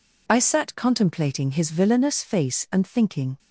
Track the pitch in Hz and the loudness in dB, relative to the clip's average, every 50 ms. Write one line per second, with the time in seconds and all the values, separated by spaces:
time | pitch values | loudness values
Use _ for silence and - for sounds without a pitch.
0 | _ _ _ _ _ - 214 254 247 - - 302 294 - - - - 247 247 - | _ _ _ _ _ 0 2 2 2 2 0 0 -2 -4 -8 -2 0 0 2 2
1 | 214 165 - - 156 139 131 - 139 135 135 165 165 151 160 165 190 208 240 247 | 0 0 0 0 -2 -2 -2 -2 -4 -2 0 -2 -2 -2 0 0 2 2 4 2
2 | 262 294 - - - - - 185 143 127 - - - _ - 190 190 - - 240 | 2 0 -2 -4 -6 -2 -2 -2 0 0 -2 -6 -6 _ -2 -2 -2 0 0 0
3 | 226 190 - 147 135 131 135 _ _ _ | 0 0 0 -4 -4 -4 -6 _ _ _